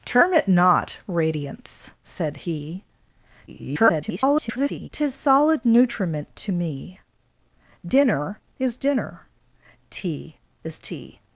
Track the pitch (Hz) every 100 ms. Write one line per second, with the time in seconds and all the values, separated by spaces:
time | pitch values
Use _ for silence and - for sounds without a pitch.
0 | - 240 359 370 - 175 180 143 - -
1 | - 170 160 156 139 - - - - _
2 | - - 156 - 175 156 147 180 _ _
3 | _ _ _ - - - - 143 226 156
4 | - 156 269 294 - 240 277 165 151 -
5 | 294 - 285 269 302 320 233 233 247 -
6 | 180 156 - - - 180 170 139 156 185
7 | _ _ _ _ _ _ _ _ 170 262
8 | 277 143 147 208 _ _ 262 - 269 269
9 | - 175 - _ _ _ _ _ _ -
10 | 180 143 143 - _ _ 160 - - 151
11 | 135 - _